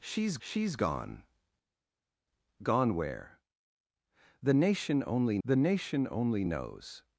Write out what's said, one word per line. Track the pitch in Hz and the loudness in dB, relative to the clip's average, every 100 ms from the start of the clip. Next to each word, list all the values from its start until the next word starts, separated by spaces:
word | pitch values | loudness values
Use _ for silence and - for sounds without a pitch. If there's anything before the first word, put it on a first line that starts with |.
"She's | - - 214 147 | -6 -2 -2 -4
she's | - 214 214 131 | -6 -2 -2 0
gone!" | 92 67 52 53 - _ _ _ _ _ _ _ _ _ _ _ _ _ | 0 0 -6 -12 -18 _ _ _ _ _ _ _ _ _ _ _ _ _
"Gone | 104 117 123 | 2 4 4
where?" | 85 73 57 - - _ _ _ _ _ _ _ _ _ _ | 2 -2 -6 -14 -20 _ _ _ _ _ _ _ _ _ _
"The | 131 | 2
nation | 139 180 196 - 143 - | 4 4 2 0 -2 0
only | 123 123 101 | 0 2 0
the | 120 131 | 2 2
nation | 156 190 - 143 131 | 2 0 -2 -2 -2
only | - 120 107 | -2 0 0
knows!" | 92 76 58 52 - - _ | 0 -2 -6 -12 -16 -20 _